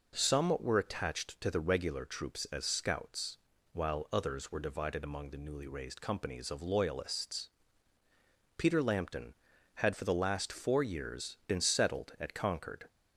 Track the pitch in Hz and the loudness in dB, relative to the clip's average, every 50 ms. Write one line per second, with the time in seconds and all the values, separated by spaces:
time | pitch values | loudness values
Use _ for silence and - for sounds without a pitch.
0 | _ _ - - - - 131 139 165 180 170 - - 123 110 104 92 - - - | _ _ -2 0 4 6 6 6 6 4 2 2 2 4 4 4 4 2 -4 -2
1 | 98 82 - - - - - _ - 101 92 87 78 85 92 90 - 85 71 65 | -2 -2 -2 -4 -8 -8 -12 _ -2 0 0 2 4 4 4 4 4 0 -2 -2
2 | 65 - - - 76 65 - - - - - 71 - - - - - 104 82 - | -6 -6 -6 -6 -6 -6 -4 -8 -8 -6 -6 -4 -2 0 -2 0 0 0 -2 -2
3 | - - - - - - - _ _ _ _ _ _ _ _ 85 80 78 76 76 | -4 -8 -8 -8 -8 -8 -8 _ _ _ _ _ _ _ _ -2 0 0 0 -2
4 | 76 - - 107 - 71 67 69 - - - - 76 76 69 80 76 73 - 76 | -2 0 0 0 2 0 -4 -4 -8 -6 -6 -4 -4 -4 -4 -2 -2 -2 -2 -4
5 | 73 73 71 - 147 69 71 143 147 151 147 143 143 139 - - 131 - - - | -4 -4 -6 -6 -8 -8 -10 -8 -8 -8 -8 -8 -8 -8 -8 -8 -8 -10 -10 -8
6 | - - 107 98 - 73 64 62 - - 82 71 80 90 98 104 98 80 65 65 | -2 -2 -2 -2 -2 -6 -6 -8 -6 -6 -6 -6 -2 2 4 4 4 4 0 -4
7 | - - - - - _ - - - - _ _ _ _ _ _ _ _ _ _ | -6 -4 -6 -6 -6 _ -6 -8 -8 -10 _ _ _ _ _ _ _ _ _ _
8 | _ _ _ _ _ _ _ _ _ _ _ - - 165 165 160 135 113 107 98 | _ _ _ _ _ _ _ _ _ _ _ 2 2 4 4 6 4 4 4 4
9 | 87 - - 67 60 58 - _ _ _ _ _ _ _ _ - - 107 98 - | 2 -2 -6 -8 -8 -10 -16 _ _ _ _ _ _ _ _ 2 2 2 2 2
10 | 101 98 90 87 92 95 98 95 - - - - - 120 127 143 143 113 87 76 | 2 2 4 4 4 2 0 0 -2 -6 -6 -4 0 2 2 2 2 0 -2 -4
11 | 67 58 60 64 - - - _ _ - 98 90 - - - - - 92 - 67 | -4 -6 -8 -8 -8 -10 -10 _ _ -2 0 2 4 2 4 4 4 4 2 -2
12 | - - - _ - - - - - 101 90 80 - - - - - - _ _ | -8 -10 -8 _ -8 -6 -4 -2 0 0 0 0 -4 -8 -10 -10 -14 -20 _ _
13 | _ _ _ | _ _ _